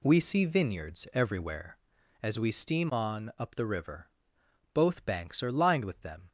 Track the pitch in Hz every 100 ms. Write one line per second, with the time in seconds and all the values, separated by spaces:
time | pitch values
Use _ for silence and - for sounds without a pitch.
0 | 135 170 - 196 180 180 143 90 78 82
1 | - 127 117 98 82 76 - - _ _
2 | _ _ 110 110 113 - - 160 170 120
3 | 110 107 110 - 117 - 113 95 82 73
4 | - _ _ _ _ _ _ 151 170 180
5 | - 90 87 - 123 131 175 156 101 -
6 | 90 80 90